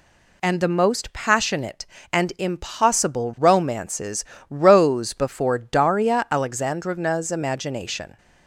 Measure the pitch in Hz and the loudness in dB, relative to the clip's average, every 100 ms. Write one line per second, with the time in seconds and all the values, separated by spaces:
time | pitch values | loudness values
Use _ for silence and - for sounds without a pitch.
0 | _ _ _ _ 180 180 175 175 185 240 | _ _ _ _ -2 0 0 2 2 0
1 | - - - 220 - 165 120 - - - | -8 -8 0 0 0 -6 -8 -12 -20 -20
2 | - 175 175 - 185 175 - - 226 233 | -4 -2 -2 -4 -6 -6 -12 0 0 2
3 | 175 127 120 117 160 190 156 113 90 - | -2 -2 -6 2 4 4 2 -6 -8 -8
4 | 104 104 - - _ 143 175 196 156 123 | -8 -8 -12 -20 _ 4 8 8 6 2
5 | 113 - 135 - 131 123 113 143 151 196 | -4 -4 -6 -2 -2 -2 0 2 2 2
6 | 220 240 - 147 131 120 135 160 175 175 | 0 -2 -2 -4 -4 -4 -4 -4 -6 -4
7 | 165 165 160 165 143 131 151 123 87 - | -2 -2 -4 -4 -4 -4 -6 -8 -10 -12
8 | 90 - _ _ | -12 -18 _ _